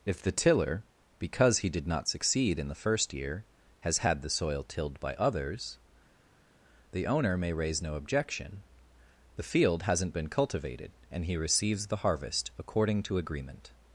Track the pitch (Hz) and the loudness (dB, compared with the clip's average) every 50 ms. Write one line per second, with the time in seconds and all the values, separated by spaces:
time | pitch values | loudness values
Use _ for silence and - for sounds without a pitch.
0 | _ 101 92 - - 95 90 - - 165 165 113 78 67 76 104 - _ _ _ | _ -2 -2 0 0 -2 0 4 6 6 6 6 4 2 0 -4 -4 _ _ _
1 | _ _ _ _ 92 85 - - 127 127 107 - - 92 - 85 71 82 82 71 | _ _ _ _ -8 -8 4 6 6 6 6 4 0 0 0 0 0 0 -2 0
2 | - - - - - - - 127 131 104 82 73 71 69 73 - - 110 110 110 | 0 -4 -4 -2 -2 0 2 2 2 2 2 0 -2 -4 -6 -2 2 2 2 2
3 | - - - 67 67 69 76 95 110 _ _ _ _ - _ _ - 85 82 - | 2 -2 -2 -4 -4 -4 -4 -6 -8 _ _ _ _ -20 _ _ -2 0 0 2
4 | - 95 82 71 67 76 - - 90 78 73 69 67 - - - 76 73 67 - | 4 2 2 2 0 -4 -2 0 0 0 0 -2 -4 -4 -4 -2 -2 -2 -4 -4
5 | - 67 65 - 110 139 110 78 69 71 87 117 - - - - _ _ _ _ | -6 -6 -2 0 0 0 0 0 -4 -4 -6 -8 -10 -12 -14 -16 _ _ _ _
6 | _ _ _ _ _ _ _ _ _ _ _ _ _ _ - - - - - 92 | _ _ _ _ _ _ _ _ _ _ _ _ _ _ -20 -20 -20 -6 -4 -2
7 | - - 131 156 139 98 90 90 90 85 82 78 80 78 78 78 82 78 76 76 | 0 0 0 2 2 2 2 2 0 0 0 0 0 0 -2 -2 -4 -4 -6 -6
8 | 73 - 127 143 147 - - - - 78 98 101 - - - - - - - - | -4 -2 -2 -2 0 -2 -8 -10 -8 -10 -14 -16 -18 -20 -20 -20 -20 -20 -20 -20
9 | - - - _ - - - - - - - 175 160 98 85 85 - 107 90 87 | -20 -20 -20 _ -20 -14 -12 -10 -10 0 2 4 4 4 4 2 2 0 2 2
10 | 92 87 - 82 78 76 - - 143 - - 80 73 69 62 60 - - - - | 0 -2 -2 -4 -4 -2 0 0 0 0 0 -4 -4 -6 -8 -10 -12 -14 -16 -20
11 | - - - 90 85 85 90 80 80 80 - - 104 107 107 98 104 - 107 101 | -18 -8 -6 -4 -2 -2 -2 -2 0 0 0 0 2 0 -2 -2 -2 -4 -4 0
12 | - 101 82 73 71 - - - - - - - - - - 110 110 104 104 104 | 2 0 0 0 -2 -6 -6 -6 -6 -6 -12 -12 -14 -2 2 2 2 4 2 0
13 | 98 - 98 92 82 - 78 71 65 67 65 - - - - - - _ | 0 0 -2 -2 -2 -2 -6 -6 -6 -10 -14 -16 -18 -20 -20 -20 -20 _